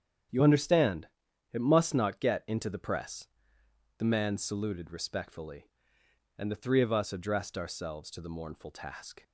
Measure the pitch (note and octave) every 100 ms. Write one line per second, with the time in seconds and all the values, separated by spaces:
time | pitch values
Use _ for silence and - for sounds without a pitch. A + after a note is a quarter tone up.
0 | _ _ _ B2 D3 D3 - E3+ B2+ E2
1 | - _ _ _ _ A#2+ A#2+ D#3+ D#3+ C3+
2 | G#2 - B2+ G2+ - A2 G#2+ F2+ - F2
3 | - - - _ _ _ _ _ _ _
4 | A2+ A2 G#2 G2 - G#2 G#2+ F2+ E2 E2
5 | - G2 F2+ - D#2 D2 _ _ _ _
6 | _ _ _ - G#2 G#2 B2 C3 A#2 A2
7 | G2+ F#2 F#2+ G#2 G2 G2 E2+ - E2+ D2+
8 | - - E2+ E2 D#2+ D#2+ D#2 - C#2 -
9 | - - _